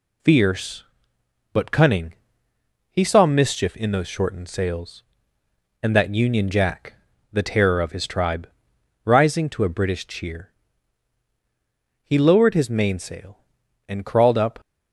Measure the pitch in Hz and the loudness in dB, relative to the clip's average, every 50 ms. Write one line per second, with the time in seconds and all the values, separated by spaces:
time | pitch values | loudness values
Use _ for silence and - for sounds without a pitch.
0 | _ _ _ _ _ - 160 131 101 95 92 - - - - - _ _ _ _ | _ _ _ _ _ 4 4 6 4 2 0 -4 -8 -14 -16 -18 _ _ _ _
1 | _ _ _ _ _ _ _ _ _ _ _ 107 - - - 139 160 147 107 87 | _ _ _ _ _ _ _ _ _ _ _ -6 -4 -2 2 2 2 2 2 -2
2 | 80 80 - _ _ _ _ _ _ _ _ _ _ _ _ _ _ _ _ 185 | -4 -10 -16 _ _ _ _ _ _ _ _ _ _ _ _ _ _ _ _ -2
3 | 190 - - 220 185 156 143 139 139 - - - 98 92 - - 110 107 101 95 | -2 4 6 6 6 6 4 2 2 0 0 -4 -4 -6 -4 -4 -4 -2 -2 -4
4 | 87 - - - 95 90 90 87 90 - - - 95 90 85 85 85 - - - | -4 -6 -4 -4 -4 -4 -4 -8 -14 -10 -6 -6 -4 -4 -4 -8 -10 -14 -20 -20
5 | _ _ _ _ _ _ _ _ _ _ _ _ _ _ _ _ - 113 110 107 | _ _ _ _ _ _ _ _ _ _ _ _ _ _ _ _ -4 2 2 2
6 | 95 92 101 107 120 123 120 110 101 95 92 104 95 87 - - _ - _ _ | 2 2 -2 -2 0 0 0 0 -2 0 0 0 0 0 -2 -8 _ -20 _ _
7 | _ _ _ _ _ _ - 104 98 - - 110 101 95 90 87 85 82 - 92 | _ _ _ _ _ _ -6 -6 -6 -2 0 2 2 2 2 0 -2 -4 -6 -10
8 | - - - 95 90 85 82 85 - _ _ _ _ _ _ _ _ _ _ _ | -10 -8 -4 -4 -2 -2 -4 -6 -10 _ _ _ _ _ _ _ _ _ _ _
9 | _ 110 120 135 151 156 - 165 156 143 - - 107 90 85 - 98 92 92 - | _ 2 4 4 4 2 0 -4 -6 -6 -4 -4 -4 -4 -2 -4 -4 -4 -4 -8
10 | - _ - - - 85 82 82 - _ _ _ _ _ _ _ _ _ _ _ | -10 _ -14 -12 -12 -12 -12 -14 -16 _ _ _ _ _ _ _ _ _ _ _
11 | _ _ _ _ _ _ _ _ _ _ _ _ _ _ _ _ _ _ _ _ | _ _ _ _ _ _ _ _ _ _ _ _ _ _ _ _ _ _ _ _
12 | _ _ 147 143 143 156 180 214 226 226 214 170 139 117 117 110 104 101 95 90 | _ _ 0 2 4 4 4 6 4 2 2 0 -2 0 0 -2 0 0 -2 -6
13 | - - 92 - - 90 - _ _ _ _ _ _ _ _ _ _ - 101 101 | -8 -14 -16 -16 -16 -20 -20 _ _ _ _ _ _ _ _ _ _ -12 -10 -10
14 | 98 - - 117 117 123 117 110 107 117 _ - _ _ _ _ _ _ | -10 -2 2 4 4 4 4 2 -2 -2 _ -12 _ _ _ _ _ _